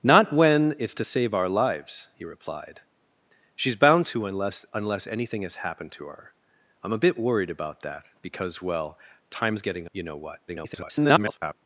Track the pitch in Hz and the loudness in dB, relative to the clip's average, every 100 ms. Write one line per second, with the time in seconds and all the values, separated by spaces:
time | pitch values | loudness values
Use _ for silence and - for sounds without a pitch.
0 | 120 175 220 147 160 151 151 143 113 - | 10 8 8 4 6 6 4 0 -6 -4
1 | 113 135 120 101 92 98 123 78 69 - | -2 0 0 0 0 2 0 -2 -8 -14
2 | - _ 85 80 - 78 - - _ _ | -14 _ -16 -12 -12 -12 -14 -20 _ _
3 | _ _ _ _ _ - 131 113 143 165 | _ _ _ _ _ -6 -6 6 6 6
4 | 170 120 101 98 98 - - 110 104 101 | 2 -2 -4 -2 -4 -6 -8 -6 -4 -4
5 | - 110 120 110 92 - 87 82 82 - | -6 -8 -6 -6 -8 -8 -8 -8 -14 -14
6 | 73 - - _ _ _ _ _ 95 110 | -14 -16 -20 _ _ _ _ _ -6 0
7 | 175 120 120 113 87 82 76 71 76 73 | 0 2 0 0 -2 -6 -8 -8 -10 -12
8 | _ _ 90 - 92 80 90 85 78 - | _ _ -16 -8 -8 -6 -4 -4 -4 -10
9 | - _ _ - 113 107 101 87 85 95 | -20 _ _ -4 -2 -2 -4 -6 -10 -10
10 | 82 73 78 80 - 82 80 - - - | -10 -10 -12 -16 -12 -12 -10 -12 -6 0
11 | 147 131 104 - 80 - | 4 4 4 -6 -10 -10